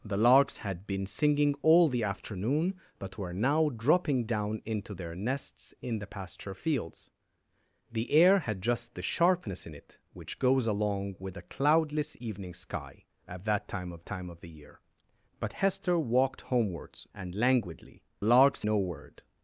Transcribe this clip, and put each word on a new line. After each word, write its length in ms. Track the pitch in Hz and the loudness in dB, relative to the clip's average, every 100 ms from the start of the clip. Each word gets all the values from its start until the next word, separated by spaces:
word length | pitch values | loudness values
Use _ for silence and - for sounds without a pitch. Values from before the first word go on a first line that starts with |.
The 140 | 98 101 | -4 2
larks 400 | 117 131 139 - | 6 6 4 -2
had 300 | 104 90 - | -4 -6 -2
been 180 | 98 | -2
singing 500 | 98 - 151 143 147 139 | -2 2 2 4 0 2
all 260 | 160 170 160 | 4 6 6
the 160 | 123 | 2
afternoon, 720 | 104 95 - 95 107 147 175 185 _ _ | -2 -4 -6 -2 0 2 0 -4 _ _
but 220 | 98 - | -8 -6
were 140 | 90 | -4
now 360 | 90 123 156 156 | 0 0 2 0
dropping 560 | 117 113 175 170 131 | 0 2 2 2 -2
down 360 | 113 110 104 110 | 0 0 0 -4
into 300 | - 107 - | -2 -4 -4
their 200 | 92 85 | -6 -6
nests 600 | 87 107 139 - - - - | -4 -4 -4 -6 -8 -8 -6
in 200 | 127 110 | -4 -4
the 80 | 101 | -4
pasture 480 | 104 92 - 101 | -8 -8 -8 -8
fields; 560 | 95 165 139 82 - - _ _ _ _ _ _ _ _ | -4 -2 0 -2 -10 -18 _ _ _ _ _ _ _ _
the 200 | 113 123 | -4 2
air 280 | 147 180 196 | 4 6 4
had 240 | 131 98 | 0 -2
just 340 | 98 120 - | 0 0 -2
the 80 | - | -6
sharpness 640 | - - 170 180 - 87 - | -6 2 2 2 -2 -6 -6
in 80 | |
it 240 | 76 _ - _ | -10 _ -20 _
which 260 | - 82 - | -12 -12 0
goes 280 | 127 135 113 | 2 2 2
along 500 | 104 104 101 101 92 | 0 0 0 -4 -6
with 180 | 95 92 | -8 -8
a 120 | - | -14
cloudless 680 | - 143 160 151 151 147 - | 0 4 4 2 -4 -4 -6
evening 320 | 120 98 92 | -6 -6 -8
sky 500 | 87 - 85 69 71 _ _ - | -8 -6 -8 -8 -16 _ _ -12
at 160 | 90 | -8
that 240 | 104 104 - | -2 -2 -2
time 240 | 98 90 | -6 -6
of 140 | 85 | -8
time 240 | - 92 90 | -8 -6 -6
of 140 | 85 | -10
the 80 | 85 | -12
year. 320 | 80 71 - _ _ _ _ _ _ | -12 -16 -20 _ _ _ _ _ _
But 140 | 107 | -8
Hester 440 | - 196 - - 175 | 0 0 0 0 0
walked 440 | 127 120 131 - | 2 2 2 -2
homewards 680 | - 151 107 82 73 - - | 0 2 2 -2 -8 -14 -14
and 220 | - 92 | -8 -6
languidly, 680 | 95 123 131 98 82 - - _ _ | 0 2 2 0 -10 -14 -20 _ _
larks 400 | 104 123 139 - | 4 6 6 4
no 120 | 104 107 | 0 0
word. 460 | 92 71 69 - _ _ | 0 -4 -12 -20 _ _